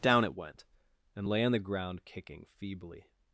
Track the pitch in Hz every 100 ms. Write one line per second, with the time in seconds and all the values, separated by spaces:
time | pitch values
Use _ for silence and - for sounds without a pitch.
0 | 127 120 104 90 78 - - _ _ _
1 | _ - 98 107 120 117 95 98 92 90
2 | - - - 73 - _ 101 92 87 85
3 | - _ _